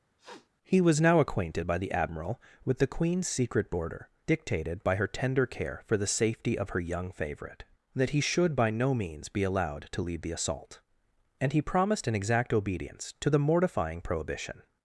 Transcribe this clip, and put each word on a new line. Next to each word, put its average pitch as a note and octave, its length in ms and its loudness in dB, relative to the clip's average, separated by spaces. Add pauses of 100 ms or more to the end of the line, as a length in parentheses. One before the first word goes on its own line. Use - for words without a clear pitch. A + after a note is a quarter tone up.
(640)
He F#3+ 180 4
was D#3+ 200 6
now E3 200 8
acquainted E2+ 460 0
by F2 140 0
the F#2+ 120 -2
admiral E2 500 -2 (240)
with C3 140 -2
the C#3 80 4
queen's F3 400 -2
secret A#2 440 -2
border, E2 380 -6 (180)
dictated F2 560 -2
by F#2+ 140 2
her G2 100 0
tender C3 400 0
care - 400 -8
for A2 100 2
the G2 100 0
safety A2+ 520 0
of - 120 -4
her F#2 100 -2
young F2 300 -4
favorite, - 540 -10 (300)
that C3 160 0
he D3 100 2
should E3+ 360 2
by A#2 160 2
no B2 220 0
means E2 360 -4
be G2 140 0
allowed F2+ 480 -2
to - 100 -4
lead E2+ 220 -4
the E2 100 -6
assault; - 480 -6 (600)
and C#3 100 0
he D3+ 100 4
promised G3 460 0
an A2+ 80 0
exact A2+ 380 0
obedience F#2+ 680 -2
to D3+ 100 2
the D3 100 4
mortifying C#3+ 600 2
prohibition. D2+ 640 -6 (220)